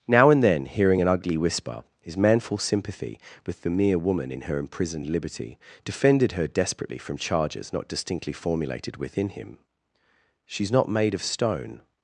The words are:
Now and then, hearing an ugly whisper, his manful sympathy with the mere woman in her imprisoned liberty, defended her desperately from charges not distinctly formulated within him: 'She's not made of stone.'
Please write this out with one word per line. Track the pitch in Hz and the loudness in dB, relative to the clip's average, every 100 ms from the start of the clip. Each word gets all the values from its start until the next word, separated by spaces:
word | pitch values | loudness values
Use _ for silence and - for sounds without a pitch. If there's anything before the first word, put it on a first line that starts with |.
| - | 6
Now | 120 139 | 6 8
and | 147 | 8
then, | 117 78 | 6 4
hearing | 67 - 98 92 | -2 2 4 4
an | 90 | 4
ugly | 92 90 80 | 2 0 0
whisper, | 85 - - 58 _ _ | 0 -2 -8 -12 _ _
his | - 87 | -10 2
manful | 104 117 - 104 | 4 4 2 -6
sympathy | - 104 95 - 57 53 - - - | 0 -2 -2 -10 -10 -12 -20 -12 -10
with | 87 | -6
the | 85 | -2
mere | 90 101 90 | 2 2 2
woman | 87 90 65 | 0 -2 -4
in | 65 | -8
her | 73 73 | -4 -4
imprisoned | 71 - 87 80 71 | -4 -4 -6 -4 -4
liberty, | 82 78 - 57 - - - | -4 -4 -8 -12 -12 -20 -12
defended | - - 139 139 123 | -10 2 4 6 2
her | 92 76 | 0 -2
desperately | 92 92 - - 64 | 0 -2 -4 -10 -10
from | - 71 | -10 -8
charges | - 85 76 50 - | -2 -2 -2 -4 -8
not | - - | -8 -6
distinctly | 85 - 87 - | -8 -6 -6 -6
formulated | 73 87 80 71 62 - - | -6 -2 -2 -2 -6 -10 -8
within | 67 - 101 | -6 -2 -4
him: | - 53 - _ _ _ _ _ _ _ _ _ | -6 -14 -18 _ _ _ _ _ _ _ _ _
'She's | - 101 | -6 2
not | 127 - | 2 2
made | 107 107 | 0 0
of | 95 | -2
stone.' | - - 117 80 57 57 _ _ | -6 -2 -2 -2 -8 -14 _ _